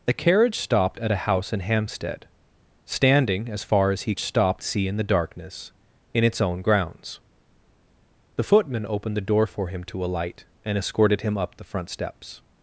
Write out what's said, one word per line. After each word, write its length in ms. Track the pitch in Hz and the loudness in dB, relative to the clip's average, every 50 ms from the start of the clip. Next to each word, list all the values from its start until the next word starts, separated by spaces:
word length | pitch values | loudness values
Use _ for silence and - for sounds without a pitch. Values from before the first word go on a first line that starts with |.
| _ | _
The 60 | - 120 | -2 -2
carriage 420 | - - 170 180 208 233 247 208 | 2 2 4 4 4 4 2 0
stopped 440 | - - - 117 104 92 95 - - | -4 -2 2 2 4 4 2 0 -4
at 120 | 113 107 | -2 -2
a 160 | 107 95 - | -2 0 0
house 260 | - 95 95 95 - - | 0 0 0 0 -2 -6
in 60 | 95 | -4
Hampstead, 680 | 87 98 110 110 107 107 - - 85 87 80 - - - _ _ _ _ _ _ _ _ _ _ _ | -2 0 0 0 0 -2 -6 -8 -8 -8 -8 -8 -14 -20 _ _ _ _ _ _ _ _ _ _ _
standing, 640 | - - - 135 131 135 143 135 110 95 98 113 120 | -12 -2 2 4 4 4 4 4 2 0 -2 -2 -6
as 140 | 107 101 - | -8 -8 -2
far 280 | - 110 101 98 98 | 2 2 4 4 2
as 120 | 98 92 - | 0 -2 -2
he 120 | 110 101 - | -4 -4 -4
stopped 440 | - - - 120 101 92 90 - | -6 -2 0 2 2 2 0 -2
see 240 | - - - 107 98 | -6 -6 -2 -2 -2
in 100 | 95 101 | -2 -2
the 60 | 107 | -4
darkness, 720 | 107 101 104 87 82 - - 90 85 - - - - - _ _ _ _ _ _ _ _ | 0 0 0 0 0 -2 -8 -16 -16 -14 -16 -16 -18 -18 _ _ _ _ _ _ _ _
in 100 | - 120 | 0 2
its 180 | 113 117 - - | 2 2 2 2
own 200 | 104 90 87 90 | 0 0 0 -2
grounds. 600 | 92 110 107 101 90 82 - - - - - - _ _ _ _ _ _ _ _ _ _ _ _ _ _ _ _ _ _ _ _ _ _ _ | 2 2 2 2 2 -2 -8 -16 -16 -18 -18 -18 _ _ _ _ _ _ _ _ _ _ _ _ _ _ _ _ _ _ _ _ _ _ _
The 60 | - | -6
footman 440 | 117 - 202 214 185 147 123 110 107 | 2 4 4 4 4 2 -4 -6 -4
opened 300 | - 107 101 - 110 104 | -4 -4 -4 -4 -2 -4
the 40 | 104 | -4
door 260 | 98 101 107 107 110 | 0 2 2 2 2
for 220 | - - - 95 87 | 0 -2 -6 -6 -4
him 140 | 92 90 87 | -6 -8 -8
to 200 | - - 92 92 | -8 -6 -4 -4
alight 420 | 90 90 85 87 90 - - - _ _ _ | -2 -2 -2 -4 -6 -8 -12 -20 _ _ _
and 140 | _ 107 104 101 | _ -4 -2 -2
escorted 440 | 95 - - - 110 101 104 98 | -2 -2 2 4 4 4 4 2
him 140 | - 107 104 | 0 -4 -2
up 200 | 101 92 - - | -2 -4 -6 -6
the 80 | - 104 | -18 -16
front 240 | - - 95 87 - | -6 -6 -6 -6 -6
steps. 520 | - - 90 82 - _ - - - - _ _ _ _ | -8 -8 -8 -8 -8 _ -20 -20 -20 -20 _ _ _ _